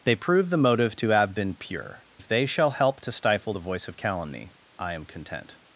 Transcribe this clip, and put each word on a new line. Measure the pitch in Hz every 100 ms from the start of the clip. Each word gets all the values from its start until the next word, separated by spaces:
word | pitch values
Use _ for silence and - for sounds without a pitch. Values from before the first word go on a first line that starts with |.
They | -
prove | 113 - 180 180
the | 170
motive | 131 117 117 -
to | 113
have | 107 104
been | 98 98
pure, | 90 - 82 53 - _ -
if | -
they | 113 135
shall | - 151
help | 127 135 135
to | -
stifle | - 110 104 -
the | 101
voice | 87 90 -
of | 90
calumny, | 110 90 78 62 - _ _ -
I | 90
am | 82
content. | 73 82 73 71 - - _